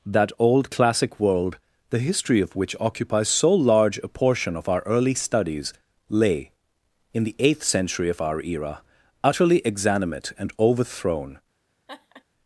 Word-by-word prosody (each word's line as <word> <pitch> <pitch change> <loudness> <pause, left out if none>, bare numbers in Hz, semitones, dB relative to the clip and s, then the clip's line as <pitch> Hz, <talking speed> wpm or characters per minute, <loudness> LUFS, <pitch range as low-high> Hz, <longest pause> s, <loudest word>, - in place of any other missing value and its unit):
That 105 +1 +2
old 120 +3 +3
classic 120 -3 +1
world, 90 -4 0 0.3
the 120 - 0
history 130 - +1
of 90 - -5
which 95 0 -3
occupies 110 -1 -1
so 155 - +5
large 110 - +4
a - - -9
portion 125 -9 0
of 80 0 -10
our 90 - 0
early 120 +4 +2
studies, 80 - -2 0.4
lay, 105 -11 +1 0.6
in 115 - -1
the 110 - -5
eighth 150 +3 +2
century 90 -2 0
of 85 - -4
our 80 -1 -3
era, 75 -3 -7 0.4
utterly 170 +6 +4
exanimate 100 -5 -2
and - - -6
overthrown. 110 - -1
110 Hz, 140 wpm, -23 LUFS, 90-120 Hz, 0.6 s, so